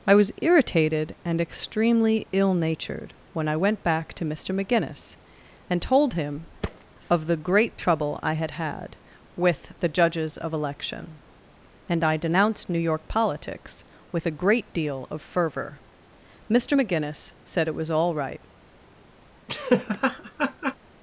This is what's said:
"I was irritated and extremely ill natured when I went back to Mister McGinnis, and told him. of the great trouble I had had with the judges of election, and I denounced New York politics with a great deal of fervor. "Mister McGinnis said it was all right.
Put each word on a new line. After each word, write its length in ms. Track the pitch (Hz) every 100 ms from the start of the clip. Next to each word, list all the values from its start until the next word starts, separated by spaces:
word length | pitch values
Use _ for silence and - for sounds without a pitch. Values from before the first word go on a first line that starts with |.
| -
"I 80 |
was 160 | 208 202 -
irritated 720 | 302 349 - 165 156 156 156 -
and 160 | 175 165
extremely 880 | 165 - - 214 226 233 220 220 -
ill 240 | 190 196
natured 580 | 180 160 160 - - - - -
when 140 | 165 156
I 80 |
went 280 | 156 196 220
back 320 | 180 160 160
to 100 | -
Mister 260 | 160 151 -
McGinnis, 640 | 190 190 233 160 143 - - - - - - -
and 140 | 175
told 320 | - 262 294
him. 340 | 170 147 143 165 - - - - - -
of 180 | 170 156
the 100 | 165
great 400 | 156 196 233 -
trouble 420 | - 156 147 -
I 100 | 156
had 200 | 156 160
had 440 | 143 156 - - - - - - -
with 380 | 175 170 - -
the 100 | 165
judges 480 | 165 170 165 160 -
of 160 | 160
election, 680 | 156 147 139 - - - 156 - - - - - - -
and 160 | 170
I 140 | 160 156
denounced 540 | 165 175 214 208 -
New 80 | 170
York 300 | 165 156 -
politics 760 | 220 220 147 - - - - - - -
with 160 | 170 165
a 140 | 151
great 320 | 185 233 -
deal 340 | 170 151 135 -
of 100 | 156
fervor. 600 | - - 165 135 120 143 - - - - - - -
"Mister 300 | 233 - 277
McGinnis 560 | 220 165 147 151 - -
said 240 | - - 160
it 80 | 160
was 140 | 160
all 240 | 156 175
right. 280 | 151 135 - - - - - - - - - - - - - - 247 - 202 262 - - - 285 - 285 - - -